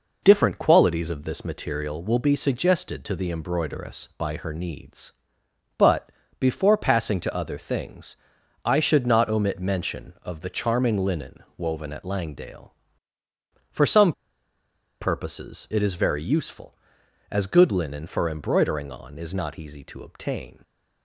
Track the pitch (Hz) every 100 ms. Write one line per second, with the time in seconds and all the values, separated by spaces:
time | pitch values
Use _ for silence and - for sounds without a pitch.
0 | _ _ - 202 107 - - 175 98 82
1 | 82 78 73 76 85 78 - 73 73 76
2 | 92 120 143 143 - 120 175 180 - 71
3 | - 90 90 82 80 87 80 - - -
4 | - _ 78 78 82 78 87 69 69 -
5 | - _ _ _ _ _ _ - 185 80
6 | - _ _ _ 131 - 190 214 - 113
7 | - 95 92 90 82 73 - 117 67 -
8 | - - _ _ _ _ 117 139 - 151
9 | 123 113 117 110 101 90 92 95 - -
10 | - - - 85 90 - 117 120 127 104
11 | 95 85 65 - - - 85 78 76 73
12 | 90 98 82 69 64 - - _ _ _
13 | _ _ _ _ _ _ _ - 147 214
14 | 196 - _ _ _ _ _ _ _ _
15 | - 80 80 - 65 - - 107 101 87
16 | 95 73 82 156 - - - _ _ _
17 | _ _ _ 104 95 175 175 95 76 71
18 | 82 - 85 78 76 165 151 76 71 62
19 | 65 76 82 90 78 78 76 73 69 69
20 | 62 - - 113 65 - _ _ _ _